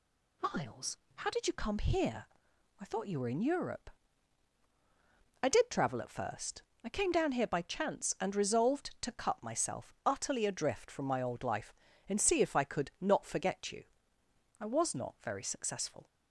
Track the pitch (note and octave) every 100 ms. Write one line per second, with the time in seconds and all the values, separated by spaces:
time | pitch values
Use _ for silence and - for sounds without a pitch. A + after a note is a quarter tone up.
0 | _ _ _ _ F4+ - A#2+ B2 - -
1 | _ - G#4 A#4 F#4 - A3 G#3 - F#4+
2 | D#4+ - - _ _ _ _ _ G3 F#4+
3 | G#3+ D#3 A#2+ C3+ B3 F4 C#3 - - -
4 | _ _ _ _ _ _ _ _ _ _
5 | _ _ _ _ C4 G#4+ A#4+ - B2+ A#2+
6 | - - F#2+ - - - _ _ A#3 -
7 | G4 E4+ D#4+ B3 A3 F3 F3 - D#4 D3
8 | - - F#3+ G3+ G3+ A3+ A#3 C#4+ - -
9 | - - - - A#2 A2+ - A2+ - -
10 | - C#4 - B3+ G#3 F#3 D3+ G#2 - -
11 | C3+ C3 B2 A#2+ B2 G#2+ - _ _ _
12 | - G#3 - E4 F#3+ D3+ C#3 - C#3 _
13 | F#3+ G3 - D#3 F3+ - - - - _
14 | _ _ _ _ _ _ G#3+ C4+ E4+ C3
15 | - _ - G2+ - - - - - -
16 | - _ _